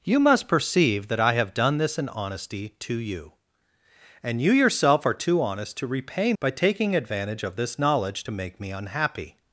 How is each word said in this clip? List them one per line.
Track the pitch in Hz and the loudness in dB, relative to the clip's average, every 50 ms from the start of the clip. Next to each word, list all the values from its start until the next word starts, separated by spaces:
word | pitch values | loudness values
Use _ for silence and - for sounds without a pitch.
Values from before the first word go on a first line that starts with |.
| _ | _
You | 175 226 285 | 2 2 4
must | 143 285 269 - - | 6 6 6 4 4
perceive | - 175 151 - - - 180 170 123 104 101 98 107 | 2 0 0 2 2 2 4 4 4 2 0 -2 -2
that | 117 110 | 0 2
I | 110 120 120 | 2 4 4
have | 120 113 95 - | 2 0 0 0
done | - 117 135 147 | 2 2 2 2
this | 147 156 151 - - | 0 -2 -2 -2 -4
in | 143 127 | -6 -6
honesty | - 110 101 98 98 95 - - 107 98 104 107 _ _ | -6 -6 -6 -6 -6 -8 -10 -10 -8 -8 -8 -10 _ _
to | - - 120 | -6 -6 -4
you; | 117 117 107 95 82 73 76 _ _ _ _ _ _ _ _ _ _ _ _ _ _ - - - - - | -4 -4 -4 -6 -6 -8 -14 _ _ _ _ _ _ _ _ _ _ _ _ _ _ -20 -20 -20 -10 -6
and | 120 117 117 | -4 -4 0
you | 131 175 | 2 4
yourself | 254 269 277 - - - - 143 143 151 - | 4 6 4 4 2 4 4 4 4 4 4
are | 123 113 | 0 -2
too | - - 170 175 170 135 | 0 0 0 2 2 2
honest | 104 95 101 107 - - | 0 -2 -4 -6 -8 -8
to | - 143 | -8 -6
repay | 120 131 135 135 - - 180 202 240 226 - | -4 -4 -6 -6 -6 -4 -2 0 0 0 0
by | - 135 | -2 -4
taking | 127 - 175 196 214 - - 202 190 | 0 2 0 0 2 0 -2 0 0
advantage | 165 120 - 110 101 101 104 110 101 - | -2 -2 -2 -4 -4 -4 -4 -4 -4 -6
of | 95 92 | -6 -4
this | 107 120 120 - | -4 -4 -4 -2
knowledge | - 143 147 151 127 98 98 101 - - | 0 2 2 2 2 0 -2 -6 -8 -8
to | - | -8
make | 110 98 92 90 - _ | -6 -6 -6 -8 -8 _
me | 101 95 | -10 -10
unhappy." | 98 98 101 98 101 147 156 - - - 80 - _ _ _ _ | -8 -10 -10 -8 -4 -2 -4 -2 -4 -6 -10 -10 _ _ _ _